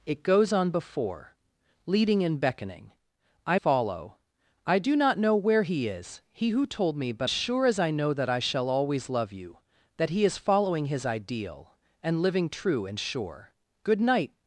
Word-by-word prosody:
It 150 -1 -5
goes 200 +3 +5
on 185 -3 +2
before, 175 -2 -5 0.5
leading 205 +2 +3
and 160 -4 -1
beckoning. 110 -9 -4 0.5
I - - +3
follow. - - 0 0.5
I 175 +4 +4
do 280 +8 +1
not 275 -5 +4
know 215 0 +4
where 220 +1 +4
he 165 - -2
is, 90 -4 -11
he 230 +1 -1
who 265 +6 +1
told 175 - -2
me, 130 -4 -3
but 125 +3 -2
sure 255 +2 +1
as 240 -4 +4
I 170 -4 +1
know 150 -1 0
that 135 -3 -2
I 125 0 +1
shall 130 +1 -1
always 135 0 -1
love 115 -5 -2
you, 90 -3 -15 0.4
that 160 -1 0
he 205 +4 0
is 200 - +3
following 195 -6 +1
his 140 -2 -4
ideal, 110 -4 -6 0.3
and 165 +1 -1
living 185 -2 +1
true 105 - -2
and 100 +2 -9
sure. 95 - -6 0.3
Good 220 0 +2
night." 230 - +2
165 Hz, 180 wpm, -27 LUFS, 130-205 Hz, 0.5 s, goes